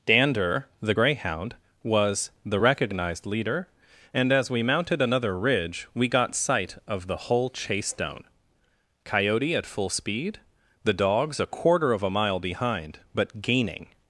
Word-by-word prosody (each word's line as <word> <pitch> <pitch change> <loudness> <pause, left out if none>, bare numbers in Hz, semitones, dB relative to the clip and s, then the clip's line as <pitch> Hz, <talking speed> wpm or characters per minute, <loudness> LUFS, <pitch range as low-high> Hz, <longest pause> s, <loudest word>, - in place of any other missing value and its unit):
Dander, 130 -2 +4
the 110 0 +1
Greyhound, 110 - +1 0.3
was 105 -3 +1
the 105 -1 0
recognized 100 - +1
leader, 110 - -3 0.5
and 130 0 +2
as 135 -1 +4
we 120 -2 0
mounted 165 +4 +1
another 120 -7 +1
ridge 85 -1 0
we 125 +1 +2
got 125 -1 +2
sight - - 0
of 95 -2 -6
the 95 - -3
whole 120 +1 0
chase 105 -5 -3
down - - -6 0.8
Coyote 110 +10 +2
at - - -1
full 95 -3 -4
speed, 140 - -3 0.4
the 105 - +3
Dogs 100 +10 +1
a - - +1
quarter 170 -6 +3
of 105 -3 -1
a 95 - +1
mile 100 -2 +1
behind, 90 -3 -4
but 105 - -2
gaining. 120 0 0
110 Hz, 150 wpm, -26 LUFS, 100-130 Hz, 0.8 s, Dander